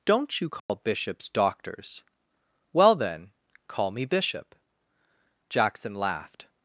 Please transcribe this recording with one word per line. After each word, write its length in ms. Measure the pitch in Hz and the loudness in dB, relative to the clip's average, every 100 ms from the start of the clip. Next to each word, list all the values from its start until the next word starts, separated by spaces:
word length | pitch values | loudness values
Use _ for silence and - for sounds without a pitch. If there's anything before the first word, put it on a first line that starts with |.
"Don't 380 | - 220 285 - | 4 2 2 -4
you 80 | 165 | -6
call 280 | - - | -6 -8
bishops 520 | 101 - 85 - 90 - | -4 -2 -2 -4 -8 -4
Doctors? 760 | - 98 - - - - - _ _ _ _ _ _ _ | 2 2 0 -12 -12 -14 -18 _ _ _ _ _ _ _
Well, 200 | 160 208 190 | 6 6 6
then, 360 | 101 80 90 _ _ _ - | -2 -6 -14 _ _ _ -10
call 240 | - 98 | -2 -2
me 140 | 107 | -2
Bishop!" 500 | 131 185 - - - _ _ _ _ _ _ _ _ _ _ | -2 0 0 -6 -14 _ _ _ _ _ _ _ _ _ _
Jackson 460 | 120 107 - 110 | 0 0 0 -12
laughed. 540 | 101 98 82 78 - - _ | -4 -4 -4 -10 -20 -20 _